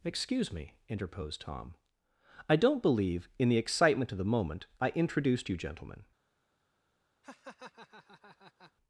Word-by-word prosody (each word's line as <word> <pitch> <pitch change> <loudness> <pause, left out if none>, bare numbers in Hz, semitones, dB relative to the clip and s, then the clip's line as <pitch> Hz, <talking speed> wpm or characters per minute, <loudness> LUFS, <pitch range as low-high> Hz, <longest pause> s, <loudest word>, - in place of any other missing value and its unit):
"Excuse 225 +6 -2
me," 75 -4 -12
interposed 75 0 -8
Tom, - - -12 0.7
"I 155 - +7
don't 250 - +4
believe, 90 -7 +1
in 125 - +4
the 120 - +5
excitement 130 +1 +3
of 95 - -7
the 95 - -3
moment, 105 -8 -2
I 130 0 +2
introduced 140 -8 0
you 95 - -1
gentlemen. 80 - -11
125 Hz, 115 wpm, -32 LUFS, -, 0.7 s, I